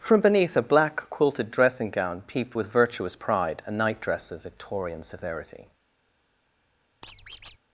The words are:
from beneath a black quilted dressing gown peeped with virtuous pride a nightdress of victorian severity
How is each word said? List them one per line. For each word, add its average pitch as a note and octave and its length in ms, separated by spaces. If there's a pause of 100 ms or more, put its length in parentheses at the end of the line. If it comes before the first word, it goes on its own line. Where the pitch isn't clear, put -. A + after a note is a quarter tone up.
from A3 180
beneath G3+ 380
a B2 60
black D3+ 480
quilted C3+ 400
dressing B2 400
gown F2+ 360
peeped - 280
with G#2+ 140
virtuous A#2 480
pride F2+ 520
a G#2+ 60
nightdress G#2+ 580
of E2 140
victorian F2 600
severity - 640 (2000)